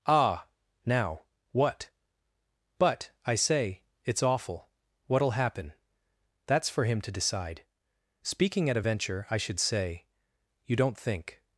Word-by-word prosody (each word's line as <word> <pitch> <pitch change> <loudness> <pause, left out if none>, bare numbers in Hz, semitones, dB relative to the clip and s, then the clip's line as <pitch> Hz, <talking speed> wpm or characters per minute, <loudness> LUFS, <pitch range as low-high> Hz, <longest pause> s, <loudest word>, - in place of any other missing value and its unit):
"Ah, - - +5 0.4
now, 115 -11 +1 0.3
what!" - - +1 0.9
"But, - - +3
I 120 - +2
say, 105 - +2 0.2
it's 125 0 0
awful. 130 -9 0 0.4
What'll 130 +1 +3
happen?" 115 - -2 0.7
"That's - - +3
for - - 0
him 115 -2 +1
to 100 - -8
decide. 90 -4 -2 0.6
Speaking 185 -4 +1
at 125 - +2
a - - +1
venture, 105 -2 -2
I 110 - +1
should 105 -2 -3
say" 90 -4 0 0.6
"You 120 - 0
don't 130 -4 +3
think 100 -11 -6
110 Hz, 130 wpm, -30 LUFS, 95-130 Hz, 0.9 s, Ah